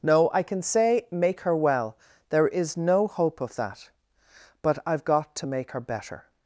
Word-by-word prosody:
"No, 155 Hz, +1 st, +6 dB
I 185 Hz, -, +3 dB
can 185 Hz, +1 st, -5 dB
say 230 Hz, +5 st, +3 dB
'make 175 Hz, +1 st, 0 dB
her 175 Hz, -3 st, +1 dB
well'; 130 Hz, -8 st, +1 dB, 0.3 s
there 155 Hz, 0 st, +4 dB
is 170 Hz, -3 st, -2 dB
no 180 Hz, +5 st, +3 dB
hope 165 Hz, -6 st, -1 dB
of 125 Hz, -5 st, -6 dB
that; -, -, -7 dB, 0.7 s
but 150 Hz, -3 st, +1 dB
I've 160 Hz, -4 st, -1 dB
got 150 Hz, -1 st, +1 dB
to -, -, -5 dB
make 130 Hz, -2 st, -5 dB
her 130 Hz, -, -7 dB
better." 115 Hz, -4 st, -9 dB
160 Hz, 185 wpm, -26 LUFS, 140-180 Hz, 0.7 s, No